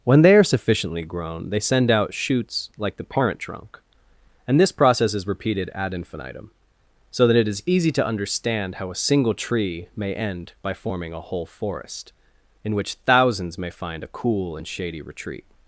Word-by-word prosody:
When 140 +4 +8
they 185 +3 +11
are 210 0 +10
sufficiently 100 - 0
grown, 80 0 -8
they 105 - 0
send 125 +3 +3
out 105 -3 +2
shoots 125 -4 -2
like - - -5
the - - -9
parent - - -1
trunk; - - -12 0.7
and 135 +5 +4
this 190 0 +6
process 120 - +4
is 100 -2 -5
repeated 100 -1 -3
ad 95 -1 -4
infinitum, 90 -2 -11 0.6
so 125 - +5
that 115 - +5
it 115 -2 +5
is 100 -1 -4
easy 180 -3 +3
to - - 0
understand 100 -1 -3
how 95 - -8
a 90 - -5
single 135 -7 +3
tree 95 -7 -3
may 100 -2 -5
end 95 -6 -6
by - - -3
forming 85 -3 -7
a 80 - -9
whole 90 -1 -7
forest, - - -9 0.5
in 105 - -3
which 100 -1 -3
thousands 115 -9 +4
may 90 -1 -5
find 85 -2 -10
a - - -14
cool 95 -9 -3
and 80 +2 -11
shady 85 -4 -7
retreat. - - -12
100 Hz, 185 wpm, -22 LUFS, 90-120 Hz, 0.7 s, they